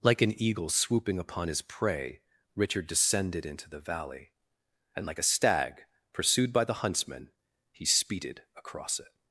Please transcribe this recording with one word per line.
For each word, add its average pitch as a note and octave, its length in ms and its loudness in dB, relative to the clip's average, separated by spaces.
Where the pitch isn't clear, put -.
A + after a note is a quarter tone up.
Like A#2+ 200 6
an G#2+ 180 4
eagle G2+ 280 0
swooping G#2 500 2
upon F2 280 -4
his D#2 140 -2
prey, C#2+ 600 -4
Richard G2 320 0
descended F2+ 580 0
into D2 240 -10
the D2+ 100 -12
valley, D2 520 -8
and G#2 100 -6
like - 140 -8
a E2 60 -4
stag D2+ 640 2
pursued B2 400 2
by A#2 120 4
the - 200 -2
huntsman C2 460 -4
he - 140 -6
speeded - 560 -2
across - 440 -8
it. - 180 -18